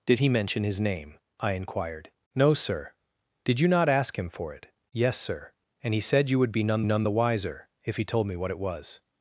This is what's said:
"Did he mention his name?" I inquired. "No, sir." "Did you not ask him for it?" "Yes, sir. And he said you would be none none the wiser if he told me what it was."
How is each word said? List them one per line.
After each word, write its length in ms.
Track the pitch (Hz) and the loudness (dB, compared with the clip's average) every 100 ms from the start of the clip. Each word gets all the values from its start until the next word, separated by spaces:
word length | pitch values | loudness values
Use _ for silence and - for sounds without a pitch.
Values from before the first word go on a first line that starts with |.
"Did 140 | - 120 | 2 4
he 80 | 139 | 4
mention 340 | 120 101 - | 2 0 -2
his 180 | 104 98 | -2 0
name?" 340 | 107 90 73 78 _ _ | -2 -2 -10 -20 _ _
I 140 | 110 | -4
inquired. 560 | 92 92 101 85 80 - _ _ | -2 -4 -6 -6 -10 -16 _ _
"No, 180 | 127 143 | 2 2
sir." 380 | 147 - 82 71 _ _ _ _ _ | 2 -2 -4 -8 _ _ _ _ _
"Did 160 | - 123 | -2 2
you 80 | 175 | 2
not 200 | 180 160 | 4 4
ask 320 | 135 135 - | 2 0 -4
him 100 | 87 | -8
for 240 | - 82 | -8 -10
it?" 140 | 71 - _ _ | -10 -20 _ _
"Yes, 260 | 113 123 131 | 0 0 0
sir. 340 | - 80 - _ _ _ | -4 -6 -10 _ _ _
And 120 | 120 | -2
he 80 | 107 | 0
said 280 | - 139 139 | 2 2 4
you 80 | 131 | 2
would 140 | 123 | 2
be 120 | 110 | 2
none 200 | 107 110 | 2 2
none 200 | 107 107 | 2 2
the 60 | 107 | 2
wiser 580 | 104 120 113 98 71 - _ | 2 2 0 -2 -8 -18 _
if 140 | - 113 | -8 -4
he 60 | |
told 220 | 107 117 101 | -2 0 -2
me 100 | 87 | -4
what 140 | 90 | -6
it 80 | 85 | -4
was." 440 | 95 80 71 - _ _ | -6 -6 -10 -14 _ _